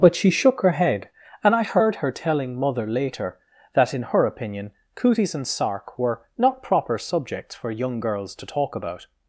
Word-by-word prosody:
But 175 -2 +9
she 190 +2 +5
shook 260 +8 +4
her 185 - +6
head 170 - 0 0.3
and 210 +2 +7
I 230 - +3
heard 220 0 +3
her 140 -3 -1
telling 135 -3 -2
mother 125 -4 -1
later 120 -6 -3 0.4
that, - - +4
in - - -3
her - - +3
opinion, 105 -2 -6 0.2
'cooties' 225 -9 +2
and 135 -3 -5
'sark' 100 +3 -3
were 115 -1 -1
not 260 +2 +3
proper - - +1
subjects 165 -9 -5
for 120 - -7
young 120 +1 -3
girls 105 -4 -4
to - - -13
talk 145 -1 -3
about. - - -7
135 Hz, 185 wpm, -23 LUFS, 115-185 Hz, 0.4 s, But